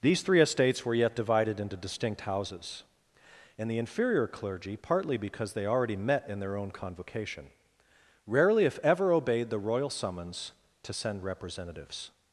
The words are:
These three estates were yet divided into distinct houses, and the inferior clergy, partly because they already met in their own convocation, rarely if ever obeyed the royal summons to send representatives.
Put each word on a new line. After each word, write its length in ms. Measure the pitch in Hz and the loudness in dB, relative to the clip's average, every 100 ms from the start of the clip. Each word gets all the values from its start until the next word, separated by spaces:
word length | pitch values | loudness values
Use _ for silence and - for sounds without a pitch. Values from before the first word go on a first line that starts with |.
These 220 | 139 180 | 4 2
three 180 | - 180 | 4 6
estates 420 | 151 - 127 127 | 6 6 4 2
were 120 | 120 | 0
yet 200 | 117 117 | 4 4
divided 440 | 120 110 110 110 104 | 2 2 4 4 0
into 180 | 101 95 | -4 -6
distinct 440 | 95 - 117 104 | -8 -4 -4 -2
houses, 640 | - 98 98 90 - - - _ _ _ - - - - | -2 -2 -2 -8 -14 -16 -18 _ _ _ -20 -20 -20 -8
and 120 | 113 | -2
the 100 | 113 | -2
inferior 480 | 117 - 247 190 113 | -2 -2 2 2 0
clergy, 500 | - 101 92 98 107 | -4 -6 -6 -8 -10
partly 400 | - 180 196 120 | 0 0 2 -2
because 360 | 101 - 107 | -4 -4 -6
they 140 | 110 101 | -2 0
already 300 | 127 117 98 | 0 0 -2
met 320 | 110 139 - | 0 0 -2
in 100 | 101 | -6
their 180 | 98 101 | -4 -4
own 140 | 98 | -6
convocation, 760 | - 95 90 87 - 85 - 67 _ _ _ _ _ _ _ - | -8 -10 -10 -10 -8 -8 -12 -16 _ _ _ _ _ _ _ 0
rarely 380 | 123 180 220 | 4 6 6
if 140 | 160 - | 4 4
ever 340 | 147 180 190 | 4 4 4
obeyed 380 | 165 131 117 117 | 4 4 0 0
the 80 | 110 | -2
royal 300 | 101 120 143 | 0 0 -2
summons 640 | - 101 90 87 90 - _ _ _ | -4 -6 -6 -10 -10 -14 _ _ _
to 100 | - | -10
send 300 | - 113 101 | -6 -4 -4
representatives. 880 | 95 92 90 92 87 76 71 - - _ _ | -6 -8 -8 -10 -10 -12 -14 -14 -14 _ _